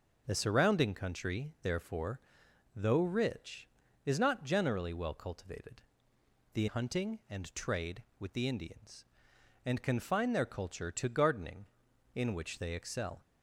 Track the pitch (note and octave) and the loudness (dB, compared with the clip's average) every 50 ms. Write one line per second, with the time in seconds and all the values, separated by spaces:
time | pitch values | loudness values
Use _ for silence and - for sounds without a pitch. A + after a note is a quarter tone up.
0 | _ _ _ _ _ - G2+ - - G#2+ G2+ B2 E3+ G#3 G#3+ E3+ C#3 G#2 F#2 - | _ _ _ _ _ -2 -2 2 2 4 6 6 6 6 6 4 4 2 2 -2
1 | G2+ F#2 E2 - - F#2 F2+ G#2+ C#3 D3+ - _ - F#2+ E2+ E2+ - - G#2 - | -4 -4 -4 -2 -2 -2 -2 -2 -4 -6 -10 _ 0 0 0 0 0 -4 -4 -2
2 | D#2+ F#2 B2 - - - - - - - _ _ _ _ _ A2 G2 G#2+ A#2+ D#3 | -2 -2 -4 -6 -12 -20 -20 -20 -20 -20 _ _ _ _ _ 0 4 4 6 6
3 | F3+ F3 F3+ A3+ A3+ D3 - - _ - - - - _ _ _ _ _ _ _ | 4 2 2 2 2 0 0 -4 _ -14 -14 -14 -16 _ _ _ _ _ _ _
4 | _ C#3+ C3+ D#3 A#3+ C#4+ C4+ - - C3 E3+ G3+ F#3+ C#3 G#2+ F#2 F2 E2+ E2+ E2+ | _ 0 2 4 4 2 2 0 -2 0 2 4 4 4 2 2 0 -2 -2 -2
5 | E2+ D#2 D2 - - F2+ E2+ - - F#2+ F2 - - - - - - _ _ _ | -2 -4 -4 -4 -6 -8 -8 -8 -10 -10 -10 -10 -10 -14 -18 -18 -20 _ _ _
6 | _ _ _ _ _ _ _ _ _ _ _ A2 G#2+ G#2+ - A#2+ A#2+ B2 - F3+ | _ _ _ _ _ _ _ _ _ _ _ 0 0 0 0 -2 -4 -2 -2 -2
7 | F#3+ G#3+ A3+ A3 _ - G#2 G2 F2+ - _ - - - A2 F2 E2 E2+ F2+ - | -2 -2 -6 -8 _ -8 -6 -6 -6 -6 _ -6 -2 -2 0 0 0 -4 -6 -8
8 | - _ _ _ G2 F#2 _ B2 A#2+ C3+ B2+ G2+ E2 E2 - - - - - - | -12 _ _ _ -8 -4 _ -2 0 0 0 -2 -6 -8 -12 -16 -18 -18 -20 -20
9 | - _ _ - - - - - - - _ _ _ B2 B2+ A#2+ - - B2 A#2 | -20 _ _ -20 -20 -20 -20 -20 -20 -20 _ _ _ -2 -2 0 2 2 0 0
10 | - - F#3 G3+ A#3 B3 A#3+ F#3 B2 - - - F#2+ F2 - - E2+ E2+ - - | 2 0 2 2 2 2 2 2 0 0 -2 -4 -4 -4 -4 -6 -6 -4 -4 -2
11 | - B2 A#2 C#3+ D3 D#3+ C#3+ G#2 E2 D2+ - F#2 G#2 - _ _ _ _ _ _ | -2 0 4 4 4 4 4 0 -6 -8 -10 -12 -18 -20 _ _ _ _ _ _
12 | _ _ _ A#2 B2 A#2 G2+ E2+ D#2+ - - - F#2 E2 E2+ E2+ - - - B2 | _ _ _ -2 0 0 0 -2 -4 -4 -6 -4 -4 -4 -4 -4 -6 -6 -6 -4
13 | A2 F2 F2 - _ _ _ _ | -4 -6 -8 -10 _ _ _ _